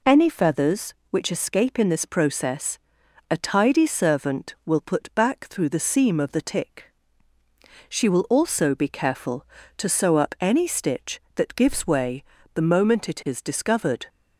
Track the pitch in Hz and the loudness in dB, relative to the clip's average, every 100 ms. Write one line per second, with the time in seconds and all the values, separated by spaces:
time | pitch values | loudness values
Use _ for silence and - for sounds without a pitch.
0 | - 285 330 - 170 147 143 202 - _ | 6 6 4 2 2 2 0 0 -6 _
1 | _ 185 - 175 - 190 247 - 202 160 | _ -4 -4 -6 -4 0 0 0 0 0
2 | - 185 147 - 135 131 - - _ _ | -2 0 0 0 -4 -4 -8 -10 _ _
3 | _ _ _ 165 - 196 233 302 320 - | _ _ _ -4 0 2 4 4 2 2
4 | 170 143 143 135 - - - 156 - 180 | 2 2 -2 -6 -8 -14 -2 -2 -2 -6
5 | - - 233 277 - - 151 160 - 277 | -4 0 0 -2 -12 -4 -2 -2 -2 2
6 | 262 160 143 165 - 196 - - - _ | 2 2 -2 -4 -4 -6 -6 -16 -20 _
7 | _ _ _ _ _ _ _ - _ - | _ _ _ _ _ _ _ -20 _ -2
8 | 220 175 - 262 339 - 151 135 143 - | 2 2 2 0 0 0 0 0 -4 -2
9 | 139 131 - 123 _ - - - 190 - | -4 -2 -6 -8 _ -20 -20 -8 -4 0
10 | 185 156 147 - 185 269 349 - 151 123 | 2 2 0 -2 0 0 0 -4 -6 -6
11 | - - _ - 165 - 269 - - 143 | -10 -14 _ -6 -6 0 0 0 -2 -2
12 | 127 131 _ _ _ - 165 175 208 233 | -2 -8 _ _ _ -2 2 4 4 0
13 | - 151 147 123 - - - 226 156 117 | -2 -8 -6 -6 -6 -6 -2 -2 -2 -4
14 | - _ _ | -8 _ _